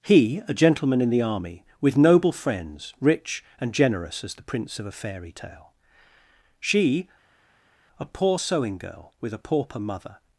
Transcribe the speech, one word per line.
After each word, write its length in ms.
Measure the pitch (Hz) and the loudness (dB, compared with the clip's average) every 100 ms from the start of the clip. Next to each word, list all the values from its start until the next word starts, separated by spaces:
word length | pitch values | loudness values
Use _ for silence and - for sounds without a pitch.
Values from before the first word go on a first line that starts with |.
He, 380 | - 196 110 160 - | 6 6 6 -4 -6
a 60 | |
gentleman 480 | 147 160 147 139 127 | 2 4 4 0 0
in 100 | 120 | 2
the 100 | 120 | 0
army, 420 | 113 104 87 87 _ _ | 0 -4 -8 -14 _ _
with 180 | 143 139 | 0 6
noble 340 | 156 175 180 | 6 6 4
friends, 640 | - 143 98 80 76 - _ | -2 -6 -6 -8 -14 -18 _
rich 440 | 139 160 - - _ _ | 0 0 -6 -12 _ _
and 140 | 123 | -6
generous 500 | 107 135 95 85 - | 2 2 2 -6 -12
as 100 | 101 | -14
the 80 | - | -16
prince 380 | - 120 - - | -8 -8 -8 -10
of 60 | |
a 60 | 101 | -12
fairy 400 | - 107 95 87 | -12 -12 -12 -14
tale, 420 | - 92 - - _ _ _ _ _ _ _ _ _ | -16 -18 -18 -20 _ _ _ _ _ _ _ _ _
she, 480 | - 208 165 147 185 _ _ _ _ _ _ _ _ _ | -2 2 2 0 -4 _ _ _ _ _ _ _ _ _
a 60 | - | -14
poor 340 | - 190 185 | -2 0 0
sewing 400 | - 170 117 95 | -2 -2 -2 -6
girl, 360 | 90 - - _ | -12 -16 -20 _
with 140 | 117 | -10
a 40 | 104 | -10
pauper 420 | - 156 135 117 | -4 -4 -2 -8
mother 400 | 104 95 - 101 _ | -8 -8 -12 -20 _